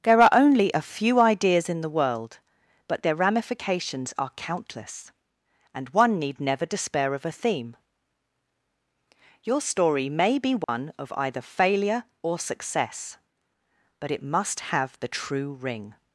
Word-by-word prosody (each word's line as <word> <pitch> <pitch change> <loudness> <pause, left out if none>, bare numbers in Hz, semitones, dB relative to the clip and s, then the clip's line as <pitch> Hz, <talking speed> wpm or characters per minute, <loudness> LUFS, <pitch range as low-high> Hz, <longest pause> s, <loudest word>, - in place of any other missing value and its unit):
There 230 0 +7
are 230 - +10
only 250 -5 +7
a - - +1
few 235 - +1
ideas 190 -6 +4
in 170 -2 -3
the 160 0 -6
world, 120 -7 -1 0.5
but - - -4
their 160 -2 +2
ramifications 185 - -1
are - - -3
countless, - - -9 0.6
and 130 -1 -9
one 225 - +5
need 140 -5 -5
never 140 +3 -1
despair 145 -8 -2
of 140 - -7
a 165 - -4
theme. 155 - -3 1.7
Your 255 +6 0
story 155 - +1
may 185 - +2
be 265 -2 0
one 130 - -4
of 140 - -10
either 135 -2 -3
failure 200 - +1 0.2
or 170 +1 -2
success, - - -4 0.8
but 145 - -8
it 145 - -4
must 170 +8 -2
have 130 0 -1
the 120 - -8
true 140 0 -4
ring. 120 -6 -9
165 Hz, 145 wpm, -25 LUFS, 135-210 Hz, 1.7 s, are